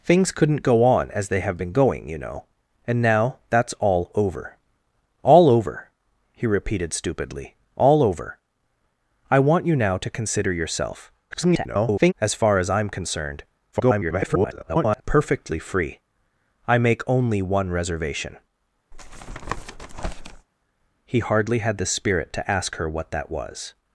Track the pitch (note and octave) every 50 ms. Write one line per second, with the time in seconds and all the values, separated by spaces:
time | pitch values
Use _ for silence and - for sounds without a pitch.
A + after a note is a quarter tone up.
0 | _ - E3+ F#3 F#3+ - - - D#3+ D3 D3+ C#3 - C#3+ A#2+ A2+ A#2 B2+ B2 F#2
1 | C#2 B1+ - G#2 G2 - G2+ F#2+ - - F2+ D#2+ F2+ F2 F2+ C3+ C#3 A#2 D#2+ B1
2 | G#1+ C#2 D#2+ D2 B1+ A#1 A#1+ C2+ - _ _ _ _ _ _ _ _ - A#2+ A#2+
3 | A#2 A2+ A2 G#2+ A2 C3 - _ _ _ - A#2 - - - _ G#2 G2+ F#2 F2
4 | F2 - - G#2+ G#2 F#2+ D#2 C#2+ D2 - - _ _ _ _ _ _ _ _ _
5 | _ _ _ _ - B2+ D3 F3 F3+ C#3+ A#2 A#2 G2+ - A#1+ - - _ _ _
6 | _ _ _ _ _ _ _ _ B2 A2+ G2+ F#2+ - - A2 F#2 F2 D#2+ - -
7 | - F2 D#2 - C#2+ B1+ C2 C#2 C2+ - _ _ _ _ _ - - C3+ D3+ D3+
8 | C#3 G#2 F2+ C#2+ A#1+ - - _ _ _ _ _ _ _ _ _ _ _ _ _
9 | _ _ _ _ _ _ B2+ C#3 C3+ C#3+ D#3+ F3 - E3+ D#3+ C3 A2 G2 F#2 F#2
10 | - G#2 - - A2+ - - G#2+ F#2+ G2 F2+ E2+ D#2+ - - - C#2+ G#1+ - -
11 | - - _ _ _ _ - - - F3+ F3 - - - A#1 G2+ A2 A#2+ G#2 G2
12 | - F3+ - _ A2 G#2+ - - A2+ G#2+ G2+ F#2+ F2 G2 F#2 G#2+ G#2+ G2+ - -
13 | E2+ - - F2 D2+ C#2+ C#2+ D2 - _ _ _ _ _ _ - - B2+ A2 G#2
14 | F2+ E2 D#2+ F#2 - - - F3 G3+ - - - - - - E3 D3+ A2 G#2 -
15 | _ - - D3+ D3 - C#3+ - _ - D#2+ D#2+ - - - F#2+ E2 C2 - _
16 | _ _ _ _ _ _ _ _ _ _ _ _ _ - A#2+ A#2+ A#2+ A#2+ A#2 -
17 | - - B2+ C3 B2+ A#2 A2 G2+ F#2+ F2+ G2 G2 F#2+ F#2 F2 F2 F2 F2+ E2+ D#2+
18 | E2 D2 C#2 - - D2 - - _ _ _ _ _ _ _ _ _ _ - -
19 | - - - - - - - - - - - - - - - - - - - -
20 | - - - - - - - - _ _ _ _ _ _ _ _ _ _ _ _
21 | _ _ - A#2 - - A2 A2 G#2+ A2 A#2+ A#2 G#2 A2+ G#2 G2 F#2+ - - -
22 | - A2 F#2+ E2 - - - - - - G2+ F#2 - - - - E2+ D#2+ D#2 D#2+
23 | D#2+ _ - D#2 C#2 - D#2+ D2 A1+ G1+ - - - - _ _ _ _